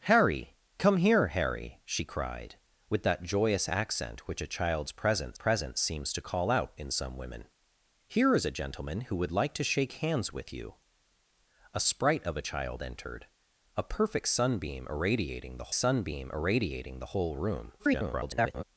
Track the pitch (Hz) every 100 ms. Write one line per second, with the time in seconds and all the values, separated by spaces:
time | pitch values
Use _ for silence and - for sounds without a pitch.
0 | - 226 143 69 58 _ _ - 196 190
1 | 190 226 117 92 67 60 58 - - -
2 | 78 - 64 60 57 - _ _ _ 104
3 | 101 87 87 101 110 98 - 92 110 -
4 | 60 55 - 87 80 - 87 80 71 -
5 | 107 101 65 - 110 110 69 - - 78
6 | 71 - - 90 92 123 69 - 69 -
7 | 65 64 64 57 57 _ _ _ _ _
8 | _ 214 269 202 80 69 69 65 71 92
9 | 131 90 85 87 143 - 143 - 135 -
10 | 156 151 - 65 - 62 55 - _ _
11 | _ _ _ _ _ _ - - - -
12 | 135 160 87 73 - 71 65 62 64 60
13 | 62 57 - _ _ _ _ - - -
14 | 214 - - - 123 110 76 65 65 73
15 | 90 117 76 62 62 64 - - 123 131
16 | 80 71 65 76 82 120 92 65 64 65
17 | 65 98 85 69 98 71 55 - 294 247
18 | 85 64 65 - - - -